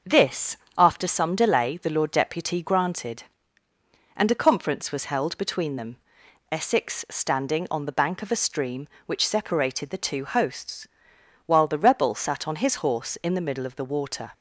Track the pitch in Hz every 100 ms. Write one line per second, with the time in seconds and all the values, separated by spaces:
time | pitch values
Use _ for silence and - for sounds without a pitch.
0 | 180 277 147 - - - _ - 175 -
1 | 180 - 170 196 226 135 120 170 160 156
2 | 151 156 - 170 - 175 160 190 180 175
3 | 120 117 - _ _ _ _ _ _ _
4 | _ - 214 233 311 208 - 143 - 143
5 | - 139 151 - 202 - 156 135 113 123
6 | _ _ - _ _ 156 - 233 - -
7 | - - - 135 135 156 180 156 143 147
8 | 147 180 190 233 - - 127 127 147 -
9 | - - - 214 - 165 131 - 139 -
10 | - 139 135 247 151 - - - - _
11 | _ _ _ _ - 160 156 151 208 -
12 | 131 107 - 143 - 156 262 - 151 117
13 | - - 170 185 160 135 127 - 131 147
14 | 139 - 110 -